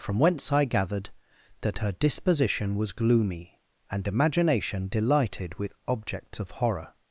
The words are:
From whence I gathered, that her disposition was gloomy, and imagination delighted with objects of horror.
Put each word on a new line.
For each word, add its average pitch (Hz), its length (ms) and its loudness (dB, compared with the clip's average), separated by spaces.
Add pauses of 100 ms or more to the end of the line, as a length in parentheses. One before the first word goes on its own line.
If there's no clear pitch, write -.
From 101 160 -2
whence 156 340 2
I 143 140 4
gathered, 101 460 -2 (500)
that 107 160 -2
her 104 140 0
disposition 139 840 0
was 104 160 -2
gloomy, 110 680 2 (300)
and 98 160 -4
imagination 123 800 0
delighted 110 720 0
with 101 160 -4 (120)
objects 110 520 -6
of 98 100 -6
horror. 98 460 -4 (140)